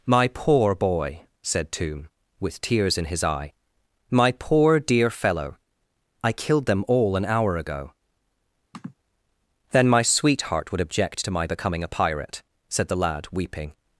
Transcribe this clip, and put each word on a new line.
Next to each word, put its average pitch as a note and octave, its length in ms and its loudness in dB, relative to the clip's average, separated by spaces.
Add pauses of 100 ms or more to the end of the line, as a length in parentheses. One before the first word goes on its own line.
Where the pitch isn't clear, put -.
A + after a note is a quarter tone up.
"My B2 220 4
poor B2 480 2
boy," E2 520 -2 (140)
said E2 300 -4
Tomb, D2+ 380 -6 (300)
with F#2+ 220 -6
tears G2+ 360 0
in E2+ 80 -2
his E2 180 -4
eye, D2 300 -4 (560)
"my B2 220 4
poor, D#3 480 2
dear A#2 300 2
fellow, E2 480 -4 (680)
I A#2 100 2
killed D3+ 320 0
them G2 220 0
all A#2 280 2
an F#2+ 100 0
hour G#2+ 320 0
ago." D2 360 -8 (1800)
"Then B2+ 160 4
my A#2+ 140 6
sweetheart A#2+ 720 0
would F2+ 100 -2
object F2+ 440 -2
to G#2 60 -4
my E2+ 160 0
becoming E2+ 360 -4
a E2 40 -6
Pirate," D#2+ 560 -2 (260)
said F#2+ 180 -2
the F#2+ 80 -2
lad, E2 360 -2
weeping. E2 420 -6 (260)